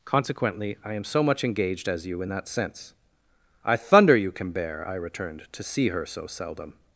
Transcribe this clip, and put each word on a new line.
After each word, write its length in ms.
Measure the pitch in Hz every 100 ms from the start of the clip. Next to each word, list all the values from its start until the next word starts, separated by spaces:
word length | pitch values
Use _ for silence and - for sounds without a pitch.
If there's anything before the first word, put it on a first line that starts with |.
Consequently, 720 | - 135 - 135 117 107 104 104
I 100 | 107
am 100 | 107
so 200 | 101 151
much 200 | 147 135
engaged 440 | 127 104 92 92 -
as 180 | 85
you 160 | 90 87
in 100 | 92
that 180 | 98 -
sense.' 460 | - 98 - - _ _ _ _ _ _ _
'I 120 | - 117
thunder 400 | - 202 190 120
you 140 | 95
can 200 | - 92
bear,' 380 | 90 82 78 85
I 80 |
returned, 520 | 95 85 - 90 78 -
'to 120 | -
see 260 | 101 - 120
her 180 | 87 82
so 200 | - 80
seldom. 480 | - 85 80 78 - _